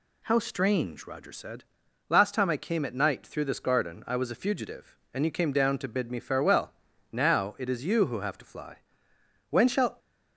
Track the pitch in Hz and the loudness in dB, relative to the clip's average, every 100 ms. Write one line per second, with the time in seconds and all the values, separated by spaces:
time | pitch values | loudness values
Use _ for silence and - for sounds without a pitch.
0 | _ _ - 226 - - 196 202 98 73 | _ _ 0 0 0 0 2 2 0 -6
1 | - 82 - - 95 120 - _ _ _ | -12 -12 -12 -12 -12 -12 -16 _ _ _
2 | _ 170 202 - 185 156 - 170 139 123 | _ 4 4 2 0 0 -2 -2 -2 2
3 | 151 135 - - 143 120 127 127 85 85 | 2 2 -4 -4 -2 -2 0 0 0 -8
4 | - 127 123 117 196 175 104 69 - _ | -4 -2 -2 -2 -4 -2 -6 -10 -14 _
5 | _ 131 156 - 165 135 135 139 127 123 | _ -2 -2 0 0 2 2 0 -4 -4
6 | 120 123 - 135 156 165 - _ _ _ | -4 -6 -2 0 4 2 0 _ _ _
7 | _ 113 151 139 98 - 127 120 143 226 | _ -2 2 2 0 -4 -4 -2 0 2
8 | 151 113 98 - - 85 76 73 _ _ | 2 0 -4 -8 -14 -12 -12 -16 _ _
9 | _ _ _ _ _ 160 247 269 247 - | _ _ _ _ _ 2 4 2 0 -2
10 | _ _ _ | _ _ _